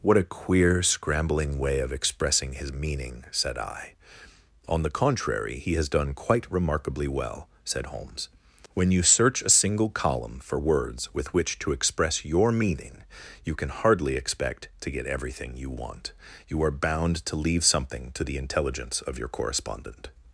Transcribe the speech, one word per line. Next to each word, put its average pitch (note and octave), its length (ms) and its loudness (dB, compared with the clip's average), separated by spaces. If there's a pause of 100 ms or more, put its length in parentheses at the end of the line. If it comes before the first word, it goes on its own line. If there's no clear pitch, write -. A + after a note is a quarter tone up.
"What G#2 140 8
a G2 60 6
queer, F2+ 580 4
scrambling D2+ 760 0
way C2+ 180 0
of C2 160 -2
expressing C2+ 600 -2
his C2+ 200 -8
meaning!" C2 560 -6
said B1 300 -4
I. - 340 -10 (720)
"On E2 140 0
the D#2 80 0
contrary, B1 720 0
he E2+ 160 -2
has D#2 180 0
done C#2+ 220 0
quite - 360 0
remarkably D2 560 0
well," C2+ 400 -4 (160)
said - 220 -4
Holmes. - 440 -10 (440)
"When F#2 160 4
you F#2 140 6
search B2 400 6
a F#2 120 6
single G#2+ 360 4
column A#1+ 480 -2
for C2 180 -4
words C2+ 580 0
with C#2+ 200 -4
which - 260 0
to D2 140 -2
express - 500 0
your F2 260 4
meaning, A2 540 -2 (400)
you D#2+ 100 -2
can - 140 -4
hardly D2+ 480 4
expect - 540 -4 (100)
to - 100 -6
get B1+ 160 -6
everything B1+ 520 -8
you C2 120 -8
want. A#1+ 440 -10 (340)
You D#2 160 0
are D#2 80 4
bound D#2+ 540 0
to - 100 -4
leave E2 300 2
something B1+ 460 0
to - 120 -4
the C#2 140 -4
intelligence C2 640 -2
of B1+ 160 -6
your A#1 100 -6
correspondent. A1 840 -6 (220)